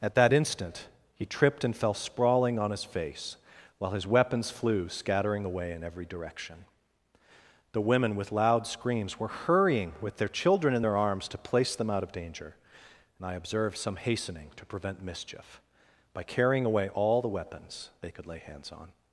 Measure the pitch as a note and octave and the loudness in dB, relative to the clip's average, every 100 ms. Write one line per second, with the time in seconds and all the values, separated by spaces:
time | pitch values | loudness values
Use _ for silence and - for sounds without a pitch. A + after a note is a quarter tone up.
0 | G#2+ - B2 C#3+ D#3 - F2+ - - _ | 4 6 8 6 4 -4 -8 -10 -18 _
1 | _ _ - - C#3+ - B2 A2 A2 G2+ | _ _ -8 4 4 4 -2 2 0 0
2 | - - B2 B2+ B2 A#2 G#2 G2+ - F#2 | -6 2 4 4 4 2 -2 -2 -6 -6
3 | D#2 - - - - - - _ F#2+ G2+ | -6 -8 -12 -14 -20 -20 -20 _ -4 -4
4 | F#2 A#2+ B2 A#2+ A2 - A#2 G#2 F2 - | 4 4 6 0 -4 -2 0 2 -2 -6
5 | - G2 G#2 G#2 G2 F2+ F2 E2+ E2+ F2 | -2 0 0 -2 -4 -4 -6 -6 -8 -10
6 | E2+ F2+ D#2+ - - F2 F#2+ _ _ _ | -10 -10 -10 -12 -14 -16 -20 _ _ _
7 | _ _ _ - - _ _ A2+ G#2+ B2 | _ _ _ -20 -20 _ _ -2 4 4
8 | A#2 G2+ G2 G#2 A2 A#2 G#2+ - B2 A#2+ | 2 -2 -2 2 4 4 0 -6 -2 -2
9 | F#2+ - A2 - - F3 G3 B2+ F2 - | -4 -6 -8 -4 2 4 4 2 -2 -6
10 | G#2+ - G#2 - E3+ G3 D3+ B2 A2 G2+ | -8 -2 -4 2 2 4 4 2 2 2
11 | G#2 F#2+ - - - B2 B2+ - A2 G2+ | 2 0 -6 -12 0 2 2 -2 -2 -2
12 | F#2 F#2 E2 D#2 D#2 - _ - - - | -4 -8 -10 -12 -16 -18 _ -20 -20 -20
13 | _ _ F#2 F2+ E2+ G#2+ A2 - - F#2+ | _ _ -8 -8 -4 -2 0 -2 -6 -4
14 | - A2+ - E2 D2+ - - G2+ G2 F#2 | -2 -2 -2 -12 -14 -18 -12 -8 -8 -8
15 | F#2 E2+ - - - - _ _ _ _ | -10 -10 -12 -16 -18 -20 _ _ _ _
16 | _ F#2 F2+ - B2 C3+ A#2+ G#2+ G2 G2 | _ -12 -4 2 4 4 2 2 0 0
17 | G#2+ A#2+ A#2+ G2 D#2+ D#2+ E2 - - _ | 2 2 2 -4 -6 -14 -14 -16 -16 _
18 | E2+ - E2+ E2 - D2 - D#2 D#2+ _ | -14 -12 -14 -14 -14 -16 -16 -16 -18 _
19 | _ | _